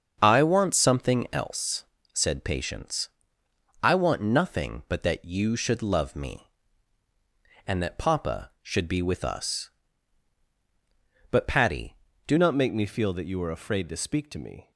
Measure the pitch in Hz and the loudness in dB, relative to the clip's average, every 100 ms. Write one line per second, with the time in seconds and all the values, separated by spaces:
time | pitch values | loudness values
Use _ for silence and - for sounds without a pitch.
0 | _ _ 107 120 156 190 190 - - 127 | _ _ 6 8 6 4 2 4 4 4
1 | - 123 - - - - - - _ _ | 2 0 0 -6 -6 -6 -6 -6 _ _
2 | _ - - 71 - 67 - 52 - - | _ -2 -2 -2 -4 -4 -4 -8 -8 -8
3 | - _ _ _ _ _ _ - 113 185 | -8 _ _ _ _ _ _ 0 2 4
4 | 175 127 104 131 180 - 65 57 - 87 | 2 2 2 2 2 -4 -4 -8 -6 -2
5 | 87 80 85 92 107 117 - 113 107 87 | 0 -2 -4 -2 -2 -2 -2 -2 0 0
6 | 69 73 69 - _ _ _ _ _ _ | 0 -6 -10 -10 _ _ _ _ _ _
7 | _ _ _ _ _ _ - 92 87 - | _ _ _ _ _ _ -4 -2 -2 -2
8 | 160 156 - 50 - _ - 104 85 90 | -2 0 -2 -6 -10 _ -4 -4 -2 -2
9 | 87 90 65 50 - - - _ _ _ | 0 -2 -4 -6 -6 -8 -10 _ _ _
10 | _ _ _ _ _ _ _ _ _ _ | _ _ _ _ _ _ _ _ _ _
11 | _ _ _ 120 - 147 117 69 55 _ | _ _ _ 0 2 2 2 -2 -10 _
12 | _ _ - 151 175 139 127 107 104 - | _ _ 0 4 4 4 2 0 -2 0
13 | 104 87 85 92 85 85 - 101 82 82 | -2 -2 -4 -4 -4 -6 -4 -4 -2 -8
14 | - 151 - 78 58 50 _ | -4 -4 -4 -12 -12 -14 _